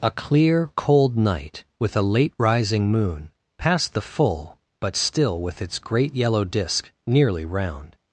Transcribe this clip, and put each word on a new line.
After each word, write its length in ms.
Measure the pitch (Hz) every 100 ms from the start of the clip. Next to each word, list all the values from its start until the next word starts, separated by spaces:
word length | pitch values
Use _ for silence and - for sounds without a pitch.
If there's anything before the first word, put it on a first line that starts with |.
A 60 | 113
clear, 600 | - - 147 160 165 165
cold 400 | - - 143 135
night, 480 | 113 107 85 73 - _ _
with 180 | 101
a 60 | 107
late 320 | 101 110 151 -
rising 520 | 110 117 107 107 101
moon, 380 | 110 101 78 76 _ _ -
past 340 | 160 175 -
the 80 | -
full, 560 | - - 131 82 - - _ _
but 160 | 101
still 460 | - - - 135 85
with 200 | 87 -
its 160 | 92 -
great 380 | - 117 143
yellow 300 | 131 120 110
disk 480 | 95 107 87 - - _
nearly 380 | - 131 135 87
round. 540 | 80 95 92 71 76 _ _